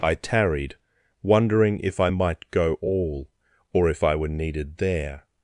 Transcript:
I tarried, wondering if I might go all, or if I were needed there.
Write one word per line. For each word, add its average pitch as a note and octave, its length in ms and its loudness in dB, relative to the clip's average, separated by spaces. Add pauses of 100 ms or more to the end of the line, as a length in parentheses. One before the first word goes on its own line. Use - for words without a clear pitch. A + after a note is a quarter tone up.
I D#2+ 140 2
tarried, D#2 600 -2 (460)
wondering G#2+ 600 4
if F#2+ 180 -4
I F#2 100 2
might F2+ 440 -2
go D#2+ 300 0
all, E2 480 -2 (440)
or F2 160 4
if D2+ 140 -2
I D2+ 120 4
were D#2 120 -2
needed D2+ 500 -6
there. D2+ 480 -4 (180)